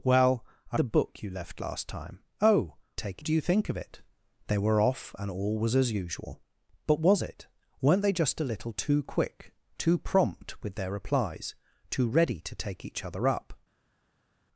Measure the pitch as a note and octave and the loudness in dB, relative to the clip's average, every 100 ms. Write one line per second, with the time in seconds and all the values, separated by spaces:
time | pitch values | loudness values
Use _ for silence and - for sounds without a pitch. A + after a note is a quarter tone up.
0 | B2+ B2+ B2+ B2+ - _ - C#3 C3 D#3 | 4 4 4 2 -6 _ -6 -2 2 2
1 | - - G2+ F#2 E2+ - D#2+ D#2 - E2 | 0 -6 -8 -8 -8 -8 -6 -4 -4 -6
2 | D2+ - _ _ A3 G3 E2+ - _ - | -10 -14 _ _ 4 4 0 -10 _ -10
3 | G#2 F#2 D3+ D#3+ - G#3+ - F#2+ - - | -8 -8 0 0 2 2 0 -6 -8 -16
4 | - _ _ _ - G#2 G#2+ G#2+ A2 C3 | -20 _ _ _ -2 0 4 4 4 0
5 | - - G2+ F#2 G2+ G#2+ A2+ B2+ B2+ G#2 | -8 -6 -6 -2 -2 0 2 2 2 0
6 | F2 - - C#2 _ _ _ _ - D3+ | -4 -8 -10 -12 _ _ _ _ 0 2
7 | D#3+ G3 - - - _ _ _ C3 G3 | 4 4 0 -8 -20 _ _ _ 2 4
8 | G3+ F3 D3+ - C#3 G#2+ A#2+ - - D3 | 2 2 0 0 -2 -4 -6 -4 0 0
9 | C#3 - C3+ _ - _ _ - - E3+ | 2 -2 -2 _ -20 _ _ -4 0 0
10 | - F#3+ C3+ - - - G#2 G2+ F#2+ G2 | 2 2 2 -2 -14 -10 -8 -6 -6 -6
11 | - C#3 F#2+ D#2+ - - _ _ _ - | 0 0 0 -4 -8 -8 _ _ _ -2
12 | A#2+ C3+ E3 E2 - - G#2 F#2 - - | 2 2 2 -2 -8 -6 -6 -6 -10 -8
13 | F2+ F2+ B2+ B2 _ - _ _ _ _ | -8 -2 -2 -2 _ -18 _ _ _ _
14 | _ _ _ _ _ | _ _ _ _ _